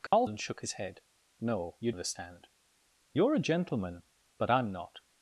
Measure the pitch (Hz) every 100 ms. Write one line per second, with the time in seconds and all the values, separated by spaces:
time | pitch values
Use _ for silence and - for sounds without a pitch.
0 | - 214 170 107 - - - - 101 90
1 | _ _ _ _ 113 107 85 - 117 92
2 | 87 - 87 87 - _ _ _ _ _
3 | _ - 254 302 165 165 180 123 92 85
4 | _ _ _ _ 104 127 113 90 87 -
5 | _ _